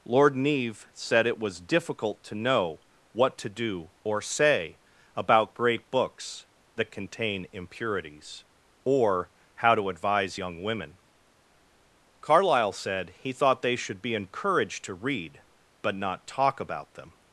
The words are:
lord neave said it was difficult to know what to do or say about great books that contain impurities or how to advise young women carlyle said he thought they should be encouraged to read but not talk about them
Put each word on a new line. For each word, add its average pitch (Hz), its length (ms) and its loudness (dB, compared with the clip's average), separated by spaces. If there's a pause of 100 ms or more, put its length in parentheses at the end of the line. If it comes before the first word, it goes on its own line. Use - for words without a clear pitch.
lord 139 300 6
neave 131 580 -2
said 113 340 2
it 117 120 0
was 98 220 -4
difficult 120 600 -2
to - 120 -12
know 107 440 0 (320)
what 127 280 2
to 123 100 -8
do 101 420 -6 (120)
or 107 180 -2
say 117 580 0 (360)
about 110 380 4
great 120 380 0
books - 540 -4 (300)
that 110 160 -4
contain 101 600 -6
impurities 87 920 -8 (380)
or 110 460 2 (260)
how 117 200 4
to 101 140 0
advise 98 500 -2
young 90 260 -8
women 95 340 -6 (1200)
carlyle 147 520 4
said 95 460 -6
he 131 140 -6
thought 156 300 2
they 123 120 0
should 107 260 -8
be 120 140 -4
encouraged 110 720 -4
to 107 80 -10
read 92 480 -8 (420)
but 104 120 -2
not 95 320 -6
talk 135 340 0
about 80 340 -10
them - 200 -20 (180)